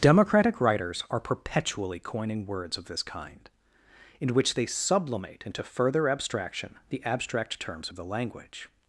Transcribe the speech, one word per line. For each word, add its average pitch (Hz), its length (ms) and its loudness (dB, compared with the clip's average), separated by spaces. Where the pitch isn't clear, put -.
Democratic 208 580 6
writers 95 520 2
are 117 80 0
perpetually - 800 -2
coining 110 480 -4
words 90 280 -6
of 87 100 -12
this 85 180 -6
kind, 73 480 -12
in 127 140 0
which 131 220 4
they 123 100 2
sublimate 120 800 -2
into 110 160 -8
further 135 480 2
abstraction 101 640 -4
the 135 160 -6
abstract 117 540 -2
terms 80 320 -8
of 87 60 -14
the 87 100 -10
language. 107 640 -8